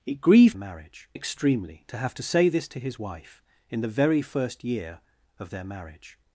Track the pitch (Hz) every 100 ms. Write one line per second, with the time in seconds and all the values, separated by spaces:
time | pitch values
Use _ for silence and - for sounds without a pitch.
0 | - 143 165 226 240 95 98 82 78 -
1 | - - - - 143 123 87 78 - 110
2 | 123 - - 170 175 160 - 135 131 117
3 | 104 85 - - _ _ _ 113 113 110
4 | 147 156 143 143 123 - 123 117 82 85
5 | _ _ _ _ 92 95 95 98 82 76
6 | - - _